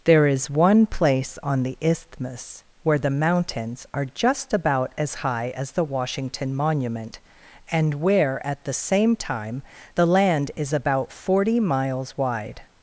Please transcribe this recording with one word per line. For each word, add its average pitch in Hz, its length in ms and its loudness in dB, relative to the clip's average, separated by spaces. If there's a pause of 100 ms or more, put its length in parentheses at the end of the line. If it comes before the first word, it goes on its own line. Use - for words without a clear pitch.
There 156 200 6
is 139 240 0
one 190 380 6
place 135 560 0
on 139 180 0
the 127 180 -4
isthmus - 840 -4 (220)
where 156 140 2
the 135 120 0
mountains 147 840 0
are 143 120 -2
just - 480 -2
about 143 440 0
as 151 180 -4 (120)
high 123 300 -2
as 135 160 -6
the 175 100 0
Washington 135 720 -4
Monument, 127 640 -2 (500)
and 156 260 0
where 151 520 2
at 143 160 -6
the 139 100 -6
same 220 440 0
time 117 440 -6 (340)
the 175 140 4
land 170 480 2
is 147 180 -4
about 135 380 0
forty 196 480 0
miles 135 580 -2
wide. 113 460 -4 (180)